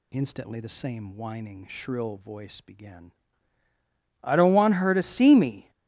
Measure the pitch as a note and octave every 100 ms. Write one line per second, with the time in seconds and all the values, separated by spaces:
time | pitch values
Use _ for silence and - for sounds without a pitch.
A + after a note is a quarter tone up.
0 | _ C3 C#3 - - A2+ A2 - C3+ A#2
1 | G2+ G2+ A2+ A2+ G#2+ G2 F#2+ - - B2
2 | A2+ G2+ G2+ G#2 G2+ - - G2 G#2 F2
3 | F2 _ _ _ _ _ _ _ _ _
4 | _ _ B2+ D3+ F3+ G3 G#3+ F#3 F#3 F#3+
5 | F3+ - C4+ C#4 C3+ G2+ _ _